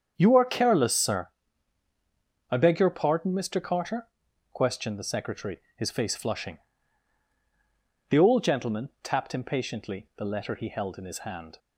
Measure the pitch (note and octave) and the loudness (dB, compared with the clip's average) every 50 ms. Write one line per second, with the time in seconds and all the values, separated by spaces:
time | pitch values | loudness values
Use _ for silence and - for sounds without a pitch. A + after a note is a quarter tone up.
0 | _ _ _ - D#3+ A3 C4 B3+ B3 B3+ - - A#3+ B3 A3 D#3 B2 A2 - - | _ _ _ 4 6 8 8 8 6 4 0 2 4 4 6 4 4 2 2 0
1 | - - G#2 F#2 F2 _ _ _ _ _ _ _ _ _ _ _ _ _ _ _ | 0 0 -2 -4 -4 _ _ _ _ _ _ _ _ _ _ _ _ _ _ _
2 | _ _ _ _ _ _ _ _ _ _ B2 B2+ C#3+ E3+ E3 - G3 F3+ - - | _ _ _ _ _ _ _ _ _ _ 0 4 4 4 4 4 2 2 2 0
3 | - D3 D#3 E3 - F#3+ F#3 F#3+ F3+ - - F#3+ - - F3+ F3 E3+ - A3+ A#3+ | 0 0 0 0 0 -2 -2 -2 -4 -4 -6 -6 -4 -2 -4 -4 -4 -6 -8 -8
4 | - _ _ _ _ _ _ _ _ _ _ - C3+ B2 - - - A#2 G#2 G2+ | -8 _ _ _ _ _ _ _ _ _ _ 0 0 0 0 -4 -6 -8 -6 -6
5 | F#2+ - - A2 - - G#2 - - G2+ F2 _ _ _ _ _ A2+ - - - | -6 -6 -6 -6 -4 -6 -10 -8 -8 -8 -8 _ _ _ _ _ -6 -4 -2 -4
6 | A#2 G2 - - - A#2+ G2+ - - F#2+ D#2+ _ _ _ _ _ _ _ _ _ | -4 -4 -4 -4 -4 -4 -4 -4 -8 -12 -14 _ _ _ _ _ _ _ _ _
7 | _ _ _ _ _ _ _ _ _ _ _ _ _ _ _ _ _ _ _ _ | _ _ _ _ _ _ _ _ _ _ _ _ _ _ _ _ _ _ _ _
8 | _ _ C#3 C#3+ E3+ G#3+ B3+ A#3 - - D3 B2 - A#2+ G#2+ G#2+ C3 - _ _ | _ _ 4 6 6 6 6 4 2 0 -2 0 -2 -4 -4 -4 -6 -10 _ _
9 | - - - C3+ - - - C3 B2 - D3 C3+ B2 - - G#2+ - - G2 F#2 | -6 -4 -4 -4 -2 -4 -8 -8 -6 -4 -4 -4 -4 -4 -8 -10 -8 -8 -10 -10
10 | - _ _ - G#2+ G2+ G#2 G#2 - - A2 - A#2 A#2 - A2+ G2+ G2 F2 - | -10 _ _ -8 -6 -6 -6 -6 -6 -6 -8 -6 -8 -8 -6 -6 -6 -6 -8 -10
11 | F#2 F#2 E2+ - - A2 F#2+ E2+ E2 D#2+ - _ _ _ _ | -12 -12 -12 -10 -10 -10 -10 -10 -12 -16 -20 _ _ _ _